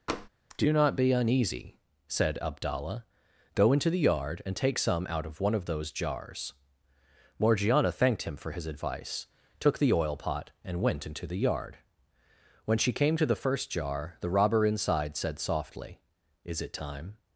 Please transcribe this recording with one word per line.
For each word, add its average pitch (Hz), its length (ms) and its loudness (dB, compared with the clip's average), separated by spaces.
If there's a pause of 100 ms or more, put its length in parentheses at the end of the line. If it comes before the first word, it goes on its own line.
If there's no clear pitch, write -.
(580)
"Do 156 160 4
not 147 240 4
be 131 140 4
uneasy," 120 680 0 (280)
said 78 320 0
Abdallah; 80 680 -4 (480)
"go 107 180 6
into 147 180 4
the 180 100 0
yard 80 440 0
and 95 100 -4
take - 240 0
some 90 300 0
out 80 180 -2
of 78 140 -10
one 101 140 2
of 95 100 0
those 78 280 -4
jars." - 600 -6 (880)
Morgiana 110 500 4
thanked 123 340 2
him 73 120 -4
for 78 160 -8
his 80 140 -6
advice, 73 600 -8 (320)
took - 180 2
the 131 160 4
oil 78 240 0
pot, - 340 -6 (100)
and 90 200 -4
went 101 240 -2
into 78 200 -8
the 90 120 -4
yard. 73 400 -2 (880)
When 113 120 2
she 120 140 2
came 151 240 2
to 156 100 2
the 117 100 2
first - 340 -4
jar 73 500 -4
the 90 100 -4
robber 104 360 4
inside 82 500 0
said 78 240 -4
softly: - 640 -6 (420)
"Is 85 160 -6
it 87 140 -6
time?" 73 440 -8 (180)